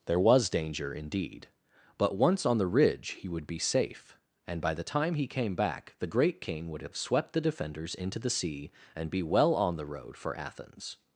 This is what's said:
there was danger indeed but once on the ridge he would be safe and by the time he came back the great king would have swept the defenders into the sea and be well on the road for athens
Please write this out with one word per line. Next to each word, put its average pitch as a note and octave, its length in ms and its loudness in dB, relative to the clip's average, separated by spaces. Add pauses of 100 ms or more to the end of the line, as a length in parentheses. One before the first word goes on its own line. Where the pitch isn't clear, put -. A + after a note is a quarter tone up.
there E2+ 140 2
was A2 300 6
danger D#2 440 -2
indeed D2+ 540 -4 (520)
but G2 180 2
once E3 280 4
on A#2+ 120 4
the G2+ 80 4
ridge F2+ 540 4
he - 80 -8
would E2 180 -4
be E2 140 -6
safe - 580 -4 (300)
and F2 120 -4
by D#2+ 140 0
the D#2+ 100 -4
time D#3 300 -2
he D3 140 -2
came A2+ 260 -2
back F2+ 460 -2
the F2+ 80 -4
great C3 340 2
king E2 280 -4
would D#2 120 -6
have - 140 -10
swept - 380 -2
the E3 80 0
defenders D#2+ 520 -4
into F#2 240 -4
the A#2 140 -2
sea D2 400 -4 (240)
and D#2+ 160 -4
be F#2 100 0
well G#2+ 320 4
on F2+ 240 2
the D2+ 80 -6
road C#2 320 -10
for - 180 -4
athens - 640 -10 (180)